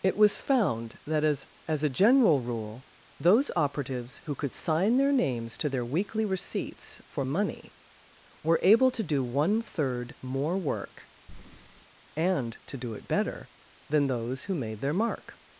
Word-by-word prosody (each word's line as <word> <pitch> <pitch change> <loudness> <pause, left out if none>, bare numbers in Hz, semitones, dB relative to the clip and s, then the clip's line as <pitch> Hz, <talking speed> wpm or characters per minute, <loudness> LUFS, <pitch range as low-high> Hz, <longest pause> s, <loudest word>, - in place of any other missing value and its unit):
It 190 0 +2
was 210 -1 +5
found 135 - 0
that, 155 0 0
as 150 -3 +1 0.2
as 155 -2 -1
a 150 - +3
general 200 - +5
rule, 115 0 -6 0.3
those 220 - +4
operatives 135 -5 -2
who 150 - -2
could 140 -1 -4
sign 185 +10 +1
their 275 +1 +4
names 120 - 0
to 150 - 0
their 130 -3 -2
weekly 200 - -1
receipts 190 -3 -4
for 140 - -4
money, 155 +10 -2 0.7
were 165 +1 +2
able 230 +7 +7
to 230 -3 -2
do 145 -7 0
one 150 - +1
third 130 - -3
more 135 +8 -1
work, 165 -7 -5 1.1
and 160 -9 0
to - - -7
do 120 -3 -5
it - - -11
better, - - -1 0.4
than 145 -2 +3
those 125 +1 -3
who 195 -2 -2
made 110 -7 -5
their 140 +3 0
mark. 225 +5 -2
150 Hz, 160 wpm, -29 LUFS, 125-195 Hz, 1.1 s, able